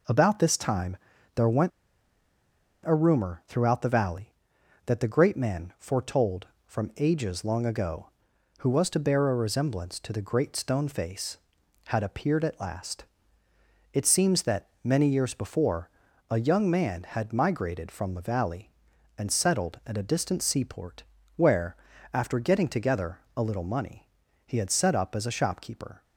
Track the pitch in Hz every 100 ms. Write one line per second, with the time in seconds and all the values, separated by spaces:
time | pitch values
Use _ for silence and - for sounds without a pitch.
0 | - 120 185 208 165 - - 101 92 92
1 | _ _ _ - 117 120 180 _ _ _
2 | _ _ _ _ _ _ _ _ 156 156
3 | 165 147 92 87 _ 127 120 123 123 117
4 | 98 87 107 _ _ _ _ _ - 120
5 | 113 147 190 165 120 90 87 _ - 131
6 | - 143 110 90 - _ _ - 110 -
7 | 147 165 110 90 110 117 117 113 90 80
8 | - _ _ _ _ _ 131 135 180 160
9 | 147 139 139 123 110 135 147 95 85 -
10 | - 107 98 120 143 - - 131 147 139
11 | 87 98 - - _ _ _ _ - 113
12 | 101 - 147 156 156 - - 101 - -
13 | - _ _ _ _ _ _ _ _ 139
14 | - - 190 185 - 101 _ _ 123 135
15 | 147 135 127 - - - 135 85 85 _
16 | _ _ _ 117 120 190 202 175 147 87
17 | - 113 107 113 165 175 87 80 82 -
18 | 98 90 92 123 101 87 - _ _ _
19 | _ - 101 - 175 165 85 - - 104
20 | 98 165 - - - 139 123 - 90 -
21 | - _ _ - 160 95 85 - - -
22 | - 127 120 127 117 196 165 120 131 123
23 | 85 87 _ - 110 98 87 123 107 -
24 | _ _ _ _ _ 120 95 - 190 127
25 | 95 107 120 - 107 - - 117 - -
26 | _